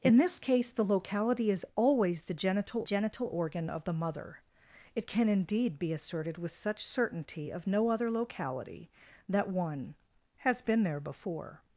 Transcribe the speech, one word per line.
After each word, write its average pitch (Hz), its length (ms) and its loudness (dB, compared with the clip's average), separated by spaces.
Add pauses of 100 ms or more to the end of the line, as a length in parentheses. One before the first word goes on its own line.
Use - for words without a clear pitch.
In 240 140 10
this 349 220 6
case 247 320 2
the 214 140 2
locality 208 640 2
is 185 140 -2 (100)
always 220 480 4
the - 100 -6
genital 196 480 0
genital 214 500 -2
organ 165 360 -2
of - 160 -6
the 170 140 -2
mother; - 460 -6 (500)
it 214 140 -4
can 226 200 2
indeed 208 520 0
be 165 120 -2
asserted 160 460 -4
with 170 140 -6
such - 340 -4
certainty 160 640 -2
of 170 160 -6
no 208 220 2
other 226 240 0
locality 165 800 -6 (380)
that 202 200 2
one 156 460 -4 (440)
"has 247 220 0
been 226 220 2
there 151 160 0
before." 151 640 -8 (140)